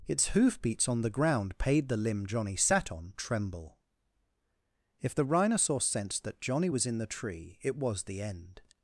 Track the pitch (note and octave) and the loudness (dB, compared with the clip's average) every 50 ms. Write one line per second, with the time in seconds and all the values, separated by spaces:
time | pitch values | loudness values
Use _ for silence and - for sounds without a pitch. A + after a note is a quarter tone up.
0 | - - - - - - - G3 B3 B3+ - - - A#2+ A2+ - - C3 B2 A#2 | -2 -2 0 0 0 2 4 6 6 6 4 2 -2 -2 0 0 0 0 0 0
1 | A2+ A#2 G2+ C3 D3+ E3 D3 A2+ G2+ F#2+ F#2 _ - C3+ C#3+ D#3 C#3+ B2+ B2 A2 | 0 0 0 2 2 4 4 2 0 -4 -2 _ 2 4 4 4 4 2 0 0
2 | G#2+ A2+ G#2+ G2+ G2+ F#2+ A2 A#2 G#2+ G2 F#2+ - - - F#3+ G3 - - - D#2+ | 2 0 0 -2 -2 -2 -2 -2 -2 -2 0 0 4 4 4 2 2 -2 -8 -10
3 | E2+ F2+ - - - - A#2+ G#2+ G#2 F#2+ F2 E2+ D#2+ D2 - _ _ _ _ _ | -10 -12 -10 -12 -4 -2 -2 -2 -2 -4 -6 -8 -12 -14 -18 _ _ _ _ _
4 | _ _ _ _ _ _ _ _ _ _ _ _ _ _ _ _ _ _ _ _ | _ _ _ _ _ _ _ _ _ _ _ _ _ _ _ _ _ _ _ _
5 | - D#3+ - - C#3+ C3 D#3+ F3 G3 G#3+ A#3 G3+ - - D3 B2 - - - A2+ | -6 -2 0 0 0 2 4 4 4 4 4 2 2 2 2 0 0 0 0 -2
6 | G2+ G2 - - - G#2+ - _ - B2+ B2+ D3+ F3+ F3+ C#3 B2 - B2+ A#2 A2+ | -2 -2 -6 -6 -6 -6 -10 _ -4 -2 0 2 2 2 2 0 0 0 0 -2
7 | A2+ G#2+ - - - A2 F2 E2 E2 F2 - _ - C3+ C3 D3 C#3 B2 G#2 F#2 | -2 -4 -6 -6 -6 -6 -6 -8 -12 -16 -18 _ -4 -4 -2 0 -2 -2 -2 -2
8 | - - G2 F#2+ G2+ G#2+ G2 F2 E2+ F2+ F2+ - - _ _ _ | -6 -6 -6 -6 -6 -6 -6 -8 -12 -16 -18 -20 -20 _ _ _